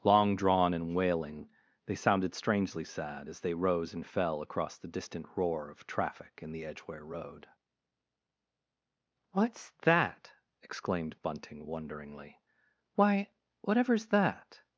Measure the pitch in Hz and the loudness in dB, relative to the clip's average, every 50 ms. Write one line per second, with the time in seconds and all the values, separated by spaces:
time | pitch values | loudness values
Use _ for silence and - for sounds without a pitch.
0 | - 104 101 104 104 104 101 95 98 95 95 92 90 87 87 85 82 82 85 90 | 6 8 8 8 8 6 2 2 4 4 6 6 4 4 2 0 -2 -2 0 2
1 | 92 90 87 82 78 76 76 76 73 - _ _ _ _ _ _ _ - 101 - | 2 2 2 0 -2 -6 -10 -12 -14 -16 _ _ _ _ _ _ _ -6 -6 2
2 | - 113 101 95 92 90 - - - 117 107 101 98 90 - 82 82 - - - | 4 4 4 4 2 -2 -4 -4 0 0 2 2 2 0 -2 -8 -10 -8 -8 -8
3 | 78 73 73 71 71 76 85 - - 87 85 82 90 92 90 85 82 80 - 85 | -8 -8 -8 -10 -12 -14 -12 -6 -4 -4 -2 0 2 2 2 0 -2 -4 -8 -12
4 | 80 - - 101 90 82 78 76 76 _ - 98 80 76 - - - 82 - 92 | -12 -6 -2 -2 0 0 -2 -4 -6 _ -4 -4 -4 -4 -6 -14 -14 -8 -8 -8
5 | - - - 85 78 - - 98 90 87 82 76 73 73 76 - - - - - | -8 -8 -10 -12 -12 -8 -4 -2 0 0 0 -4 -6 -10 -14 -18 -16 -8 -4 -4
6 | 87 76 - - - - _ - 82 80 80 82 78 78 76 - - - 82 76 | -4 -4 -4 -10 -20 -20 _ -14 -12 -10 -8 -8 -8 -10 -10 -10 -12 -12 -12 -12
7 | 76 78 85 85 76 71 - - - - _ _ _ _ _ _ _ _ _ _ | -12 -12 -10 -10 -10 -12 -14 -18 -20 -20 _ _ _ _ _ _ _ _ _ _
8 | _ _ _ _ _ _ _ _ _ _ _ _ _ _ _ _ _ _ _ _ | _ _ _ _ _ _ _ _ _ _ _ _ _ _ _ _ _ _ _ _
9 | _ _ _ _ _ _ - 190 214 240 - - - - _ _ - 160 165 170 | _ _ _ _ _ _ 2 2 2 2 0 -10 -20 -20 _ _ 2 4 4 4
10 | 120 90 - _ - - - _ _ _ _ _ - - - - - 104 95 85 | 2 -2 -4 _ -20 -20 -20 _ _ _ _ _ -14 -12 -12 -6 -2 -2 0 0
11 | 80 78 76 _ - 80 76 73 - - 76 73 76 76 80 80 78 73 76 73 | -2 -6 -8 _ -6 -6 -4 -4 -10 -14 -14 -14 -10 -8 -6 -6 -6 -8 -10 -12
12 | 73 73 73 71 73 73 - _ _ _ _ _ _ _ _ _ _ _ _ - | -12 -14 -14 -16 -16 -18 -20 _ _ _ _ _ _ _ _ _ _ _ _ 4
13 | 202 208 202 196 202 _ _ _ _ _ _ _ - - 214 240 247 254 240 214 | 4 4 4 0 -2 _ _ _ _ _ _ _ -2 2 2 2 4 4 2 2
14 | - _ - 208 196 131 90 - - _ - - _ _ _ | 2 _ 2 4 4 2 0 -4 -16 _ -20 -20 _ _ _